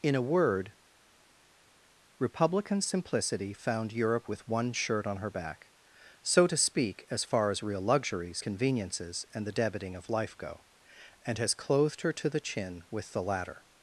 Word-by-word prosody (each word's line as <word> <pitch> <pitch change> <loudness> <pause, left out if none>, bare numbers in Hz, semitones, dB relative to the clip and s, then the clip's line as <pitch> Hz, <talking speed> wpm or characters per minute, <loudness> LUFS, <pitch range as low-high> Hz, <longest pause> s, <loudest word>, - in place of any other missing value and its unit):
In 145 -3 +4
a 130 - +3
word, 120 - +3 1.5
Republican 200 +5 +2
Simplicity 170 - 0
found 110 0 -3
Europe 115 -1 0
with 105 -2 -7
one 115 +2 0
shirt 110 -3 0
on 100 -1 -3
her 105 +2 -5
back, 85 -5 -9 0.5
so 180 0 +7
to 175 -2 -1
speak, 130 - +3
as - - 0
far 105 -1 +2
as 100 - -1
real 100 -2 -4
luxuries, 95 - +1
conveniences, 100 -6 -2
and 110 -2 -6
the 105 - -5
debiting 105 -4 -2
of 90 +3 -14
life 110 -1 -2
go, - - -11 0.6
and - - -3
has - - +3
clothed 145 +2 +2
her 165 - +1
to 155 - -1
the 155 +1 -1
chin 90 - -6
with - - -7
the - - -2
latter. - - -4
110 Hz, 165 wpm, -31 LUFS, 100-140 Hz, 1.5 s, so